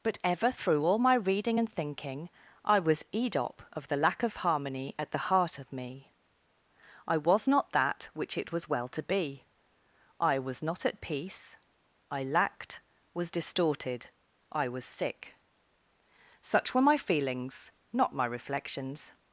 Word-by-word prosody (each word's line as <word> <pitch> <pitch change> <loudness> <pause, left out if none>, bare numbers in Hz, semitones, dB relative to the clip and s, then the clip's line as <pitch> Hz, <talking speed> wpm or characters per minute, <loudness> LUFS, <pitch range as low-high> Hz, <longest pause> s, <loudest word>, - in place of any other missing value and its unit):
But 225 -2 0
ever 180 +7 +3
through 155 -11 +1
all 190 +6 +4
my 255 +1 +7
reading 210 +1 +2
and 230 -1 +2
thinking 145 -3 -6 0.3
I 210 -1 +6
was 160 -4 +3
edop 235 +3 -1
of 150 -3 -9
the 145 - +1
lack 160 +10 +2
of 230 -3 0
harmony 140 -5 -1
at 150 -1 -5
the - - -2
heart 180 -6 +3
of 135 0 -15
me: 130 +1 -10 0.9
I 165 - +2
was 180 - +4
not 280 0 +4
that - - +2
which - - -3
it - - -4
was 170 0 -2
well 120 0 -1
to 155 - -5
be; 160 -8 -2 0.8
I 135 - +4
was 130 +1 -4
not 165 +3 -3
at 205 - 0
peace; 155 +4 -4 0.5
I 140 -1 -4
lacked; 135 - 0 0.3
was 175 0 -1
distorted; 155 -7 0 0.4
I - - 0
was 125 0 -4
sick. - - -2 1.1
Such - - +2
were 255 - +5
my 295 +2 +7
feelings, 135 - -2 0.2
not 255 +3 +2
my 130 - +1
reflections. 135 +3 -5
160 Hz, 155 wpm, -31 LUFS, 135-195 Hz, 1.1 s, my